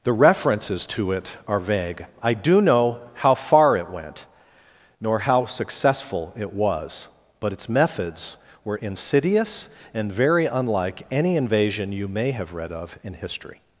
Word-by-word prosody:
The 120 - +2
references 110 - +4
to 100 -4 -3
it 95 -1 -5
are 105 -1 0
vague. 90 -3 -3 0.2
I 115 0 +3
do 170 - +4
know 120 - +4 0.2
how 130 +1 +4
far 155 +3 +6
it 85 - -7
went 80 -4 -12 0.8
nor 110 0 0
how 125 +2 +2
successful 135 - -2
it 105 -2 -7
was, 100 -6 -3 0.3
but 105 - -3
its 95 - -10
methods 85 - -1 0.3
were 105 -1 -4
insidious 180 - +1 0.3
and 110 -3 -4
very 160 - +3
unlike 105 -8 -2
any 155 +7 +1
invasion 105 -7 0
you 100 0 -5
may 110 +7 -2
have 95 -9 -8
read 85 0 -8
of 85 0 -11
in - - -11
history. - - -10
110 Hz, 150 wpm, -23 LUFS, 95-135 Hz, 0.8 s, far